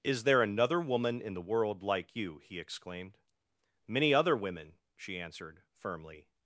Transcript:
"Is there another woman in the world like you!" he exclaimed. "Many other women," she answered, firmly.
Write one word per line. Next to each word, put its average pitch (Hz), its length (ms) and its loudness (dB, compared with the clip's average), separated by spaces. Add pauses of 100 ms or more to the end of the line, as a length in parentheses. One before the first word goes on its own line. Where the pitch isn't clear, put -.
"Is 127 200 0
there 135 180 6
another 117 400 2
woman 120 400 0
in 101 140 -6
the 90 60 -4
world 104 420 0
like 98 320 0
you!" 87 240 -6
he 87 200 -14
exclaimed. 90 600 -12 (680)
"Many 139 260 2
other 156 220 6
women," 87 440 -8 (160)
she 92 240 -10
answered, 82 420 -14 (120)
firmly. 80 540 -10 (180)